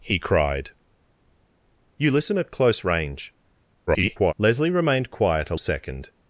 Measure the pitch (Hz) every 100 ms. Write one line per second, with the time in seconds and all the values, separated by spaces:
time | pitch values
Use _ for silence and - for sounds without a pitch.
0 | - 95 - 90 73 69 - _ _ _
1 | _ _ _ _ _ _ _ _ _ _
2 | 147 139 - 202 165 - 127 110 92 82
3 | 76 71 - _ _ _ _ _ - 80
4 | 90 - 92 - 107 120 160 180 160 131
5 | 127 - 101 78 78 80 - 73 - 67
6 | - _